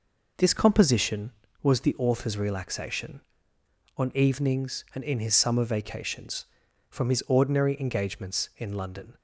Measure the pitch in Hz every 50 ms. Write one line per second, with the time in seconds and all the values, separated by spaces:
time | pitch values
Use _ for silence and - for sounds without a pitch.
0 | _ _ _ _ _ _ _ - 185 185 - - - 220 208 - 190 139 127 107
1 | - - - 104 104 120 _ _ _ _ _ _ - 139 131 120 - 147 - -
2 | 127 120 117 - - 113 101 104 104 104 98 92 92 - - - 85 - - -
3 | - - - 143 _ _ _ _ _ _ _ _ _ _ _ _ _ _ _ -
4 | 131 127 - 139 139 135 127 - 143 135 131 131 135 127 - - - - - 135
5 | 123 147 139 113 110 110 107 - - 123 120 120 120 113 117 107 107 - - -
6 | - - - - 92 - - - - _ _ _ _ _ _ _ _ _ - -
7 | 127 120 127 117 - - 131 131 139 135 143 143 139 139 139 - 135 127 - 104
8 | 101 98 - - 101 92 - - - - _ _ 117 101 101 101 95 92 90 98
9 | 90 117 - _